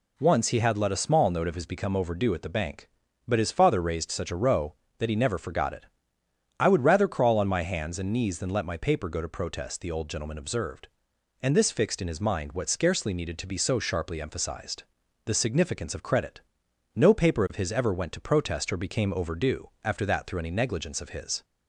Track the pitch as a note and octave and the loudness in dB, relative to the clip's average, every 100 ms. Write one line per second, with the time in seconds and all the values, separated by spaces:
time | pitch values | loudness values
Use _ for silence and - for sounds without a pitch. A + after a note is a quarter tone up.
0 | _ _ D3+ B2 - A#2 A#2 G#2 G#2 G2 | _ _ 4 4 2 2 2 2 0 0
1 | - D#3 A2 E2+ E2+ E2+ E2 D#2 G2+ G2 | 2 2 4 2 -2 -4 -8 -4 -2 0
2 | F2 E2+ A#2+ E2 E2 G#2+ E2 - _ _ | -2 -2 -2 -2 -2 -4 -4 -8 _ _
3 | _ _ - A#2 G#2+ - F#3 G#2 E2+ E2 | _ _ -2 0 2 4 4 6 0 -2
4 | - - F2+ F2 B2+ G#2 D2+ _ _ _ | -4 -6 -6 0 2 2 -2 _ _ _
5 | A2+ G#2+ B2+ F2 - E2+ C#2 - - _ | -2 2 0 0 -4 -2 -2 -4 -18 _
6 | _ _ _ _ _ _ D#3+ F#3 B2+ G3 | _ _ _ _ _ _ 4 6 6 6
7 | G3 - A#2+ A2 G2 F#2 E2+ F2 D#2 F2 | 4 4 4 4 4 0 0 -2 -4 -4
8 | F#2+ A#2 A2 F2 F#2 G2+ E2+ E2+ - D3 | -2 0 0 -2 -2 -2 -2 -4 0 0
9 | F2+ E2 E2 - E2+ - C2 - E2+ D#2+ | -2 -4 -6 -6 -6 -6 -8 -8 -6 -4
10 | D2+ D#2 D2+ D#2 D2 A#2+ F2 C2 - _ | -4 -6 -6 -8 -6 -4 -6 -10 -20 _
11 | _ _ _ _ C3 E3 A3 - G#2+ - | _ _ _ _ 2 4 2 0 -2 0
12 | F2+ D#2+ G#2+ F2 D2 D#2 E2+ - E3+ F#3 | -4 -2 0 0 -4 -6 -4 2 2 2
13 | A2 F2+ E2+ D#2+ F#2 F#2+ - B2 - F2 | -2 -4 -4 -6 -6 -4 0 0 0 -2
14 | - E2 D2 - - B1+ - - _ _ | -4 -6 -8 -6 -6 -6 -10 -14 _ _
15 | _ _ - A2 A#2 C3 F3+ - D#2+ E2+ | _ _ -2 0 2 2 2 0 -6 -8
16 | - A#2+ - - _ _ _ _ _ G#2+ | 0 0 0 -14 _ _ _ _ _ 6
17 | E3 G#3+ E3+ C3+ F#2 - F2+ A2 A#2+ F2+ | 6 8 4 4 0 0 -2 0 0 0
18 | E2+ - - D3+ - D2+ - F2+ F#2+ - | -4 -8 0 0 2 -4 -4 -4 -4 0
19 | G2+ F#2 E2 E2 C3 F#2+ - _ A2 - | 0 0 -4 0 0 -2 -8 _ -6 -2
20 | G2 E2+ - - E2 F#2 B2+ F2+ D#2 D2 | 0 0 -2 -4 -2 -2 -2 -4 -6 -10
21 | E2+ D2 - - _ _ | -8 -12 -8 -10 _ _